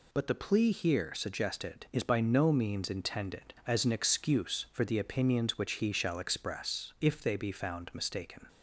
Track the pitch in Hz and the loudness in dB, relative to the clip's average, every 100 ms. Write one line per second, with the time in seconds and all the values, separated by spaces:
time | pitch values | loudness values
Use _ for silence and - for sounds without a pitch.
0 | - 143 139 123 - 202 233 - 165 131 | -2 -4 0 -2 4 4 6 4 2 2
1 | 80 - 104 - 101 - 90 - - 127 | 0 -6 -6 -2 -4 -4 -10 -10 -6 -4
2 | - 117 113 123 160 143 107 101 92 95 | 2 2 6 6 6 4 2 -2 -2 -4
3 | - 107 98 - - - - 120 123 113 | -4 -4 -4 -8 -14 -12 -2 2 2 2
4 | - - - 135 87 - - - 113 110 | 0 0 2 0 0 -6 -8 -2 0 0
5 | 98 - 127 123 110 - 101 - 107 101 | 0 2 2 4 0 -2 -4 0 -2 0
6 | 92 85 - - - 78 - - - - | -2 -4 -4 -4 -4 -6 -6 -8 -10 0
7 | 151 151 123 104 101 - 95 87 87 - | 0 0 -4 -2 -4 -4 -6 -6 -10 -6
8 | - 98 85 - - - | -6 -6 -8 -16 -20 -20